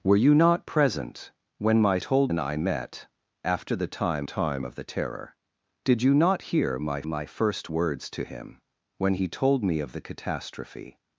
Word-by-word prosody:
Were 100 Hz, +1 st, +6 dB
you 135 Hz, +8 st, +7 dB
not 170 Hz, +3 st, +5 dB
present 130 Hz, -, 0 dB, 0.3 s
when 110 Hz, +1 st, +4 dB
my 100 Hz, -4 st, +4 dB
told 135 Hz, +8 st, +2 dB
and 85 Hz, -7 st, -1 dB
I 75 Hz, +2 st, -3 dB
met, 75 Hz, -7 st, -4 dB, 0.4 s
after -, -, -1 dB
the -, -, -3 dB
time 75 Hz, -4 st, -3 dB
time 70 Hz, -1 st, -3 dB
of 65 Hz, -, -9 dB
the -, -, -8 dB
Terror? -, -, -6 dB, 0.5 s
Did 125 Hz, -3 st, +3 dB
you 135 Hz, +2 st, +5 dB
not 175 Hz, +6 st, +4 dB
hear 65 Hz, -, 0 dB
my 70 Hz, -1 st, -3 dB
my 75 Hz, -1 st, -4 dB
first 105 Hz, -1 st, -2 dB
words 80 Hz, -4 st, -2 dB
to -, -, -5 dB
him, -, -, -13 dB, 0.4 s
when 95 Hz, 0 st, +2 dB
he 95 Hz, 0 st, -1 dB
told 135 Hz, +6 st, +1 dB
me 90 Hz, -6 st, +1 dB
of 70 Hz, -5 st, -5 dB
the -, -, -7 dB
catastrophe? -, -, -9 dB
95 Hz, 180 wpm, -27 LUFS, -, 0.5 s, you